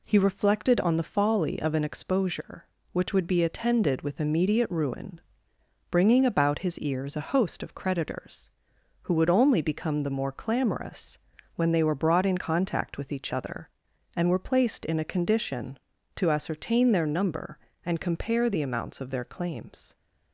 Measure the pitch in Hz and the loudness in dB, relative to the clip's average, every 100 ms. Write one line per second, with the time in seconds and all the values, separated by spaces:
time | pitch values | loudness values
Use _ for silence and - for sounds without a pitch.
0 | - 208 190 - 202 208 - 240 170 165 | 4 4 4 2 0 2 2 2 2 0
1 | 156 - 208 220 156 - 156 151 151 - | 0 0 2 2 0 -2 -2 0 -2 -6
2 | - 190 190 - - 170 - _ _ 180 | -2 0 0 -4 -10 -14 -18 _ _ -2
3 | 180 196 175 175 165 - 240 240 175 131 | 0 0 0 0 0 0 0 2 2 0
4 | 147 - 151 160 185 220 240 165 147 - | -4 -2 0 2 2 2 0 0 -2 -4
5 | - - _ _ _ _ _ _ _ 175 | -10 -14 _ _ _ _ _ _ _ 4
6 | 202 247 262 175 143 147 180 - 147 131 | 6 6 4 4 2 2 -2 -2 -2 -2
7 | 139 196 - 277 196 - - - 185 180 | -4 -6 0 2 2 -2 -10 -6 -2 -2
8 | 156 - - - - _ _ _ _ _ | -2 -6 -10 -18 -18 _ _ _ _ _
9 | - 160 160 180 277 208 151 147 165 151 | -2 2 4 6 6 4 2 -2 -2 -2
10 | 143 135 135 - - 240 254 - - - | -2 -2 -4 -4 -4 0 0 -2 -6 -10
11 | - - _ - _ - 165 165 156 147 | -12 -14 _ -20 _ -2 2 2 2 2
12 | 160 175 190 180 - 165 190 - - - | 2 2 2 -2 0 -2 0 -2 -4 -8
13 | 139 139 - 131 - - 165 _ _ _ | -8 -8 -4 -6 -6 -12 -14 _ _ _
14 | _ - 175 185 - 262 247 - - 160 | _ -2 0 0 2 0 2 -2 -4 -4
15 | 156 185 175 220 - 123 110 135 _ _ | -2 -2 0 0 -2 -6 -8 -12 _ _
16 | _ - 175 151 - 156 - 233 254 190 | _ -2 0 0 -2 -6 0 2 4 4
17 | 156 156 196 - - - _ _ - 170 | 2 0 -2 -4 -10 -16 _ _ -4 -2
18 | 180 170 - 226 240 165 139 120 85 - | -2 -2 -2 0 0 0 -2 -4 -6 -8
19 | 131 131 123 - 175 131 - - - _ | -6 -6 -6 -6 -6 -6 -12 -18 -20 _
20 | _ _ _ | _ _ _